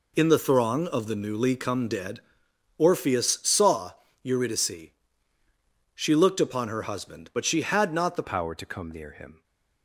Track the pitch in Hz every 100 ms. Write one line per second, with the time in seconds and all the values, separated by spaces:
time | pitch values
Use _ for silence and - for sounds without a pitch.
0 | _ - 160 147 - 131 113 131 180 131
1 | 107 107 104 107 127 127 - 127 113 104
2 | 92 - _ _ _ _ _ - 160 180
3 | 147 123 113 - - - 202 117 90 -
4 | _ _ 131 127 123 107 - 87 80 _
5 | _ _ _ _ _ _ _ _ _ -
6 | - 156 185 190 156 127 113 110 101 98
7 | - 80 82 120 - 165 151 196 202 160
8 | 175 170 - 95 85 80 - - 82 80
9 | 76 - 80 78 _ _ _ _